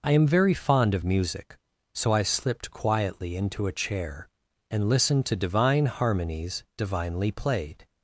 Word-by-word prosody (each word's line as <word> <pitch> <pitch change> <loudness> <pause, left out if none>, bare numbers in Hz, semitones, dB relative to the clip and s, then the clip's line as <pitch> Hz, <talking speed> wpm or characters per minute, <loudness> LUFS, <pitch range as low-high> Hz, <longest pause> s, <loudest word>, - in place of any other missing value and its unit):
I 145 - +2
am 150 +1 +7
very 180 +4 +5
fond 125 -10 +3
of 90 -2 -4
music, 90 -2 -2 0.4
so 110 - +2
I 105 - +4
slipped 95 - -1
quietly 100 -5 -2
into 100 +1 -3
a 95 - -4
chair 85 -8 -5 0.4
and 105 -1 -1
listened 135 +2 +4
to - - 0
divine 125 +10 +2
harmonies 90 -8 -3
divinely 95 -1 -3
played. 100 - -4
105 Hz, 150 wpm, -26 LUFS, 90-130 Hz, 0.4 s, am